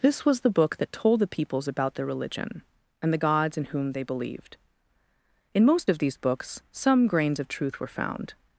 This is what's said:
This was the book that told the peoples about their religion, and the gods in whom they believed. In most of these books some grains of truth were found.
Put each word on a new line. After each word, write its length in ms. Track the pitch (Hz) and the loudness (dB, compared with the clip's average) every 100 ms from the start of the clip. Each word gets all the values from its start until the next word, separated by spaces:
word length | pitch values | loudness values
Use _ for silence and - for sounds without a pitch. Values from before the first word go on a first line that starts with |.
This 240 | 269 285 | 2 2
was 160 | 294 254 | 0 2
the 80 | 247 | 2
book 280 | 180 156 - | 2 2 0
that 140 | 139 | -6
told 280 | - 220 226 | 0 2 2
the 80 | 202 | 0
peoples 400 | - 147 135 139 | -2 -4 -4 -4
about 260 | 139 135 | -2 -2
their 140 | - 135 | -2 -6
religion, 560 | 131 - - - 170 _ _ _ _ | -6 -6 -6 -8 -10 _ _ _ _
and 100 | 160 | -2
the 60 | |
gods 420 | 160 156 151 156 151 | 0 2 2 0 -4
in 80 | |
whom 280 | 143 143 139 | -6 -4 -4
they 100 | 135 | -6
believed. 540 | 135 127 120 127 - - _ _ _ _ _ _ _ _ _ | -6 -6 -6 -8 -16 -20 _ _ _ _ _ _ _ _ _
In 100 | 196 | 4
most 260 | 233 339 - | 4 4 2
of 100 | 160 | 0
these 180 | 143 - | -2 0
books 460 | 127 131 - - _ | -2 -2 -6 -16 _
some 340 | - 269 254 240 | -2 2 4 4
grains 320 | 170 151 147 | 2 0 -2
of 80 | 139 | -4
truth 320 | - 139 - | -4 -6 -4
were 80 | 127 | -10
found. 480 | - - - - - _ | -6 -6 -6 -10 -14 _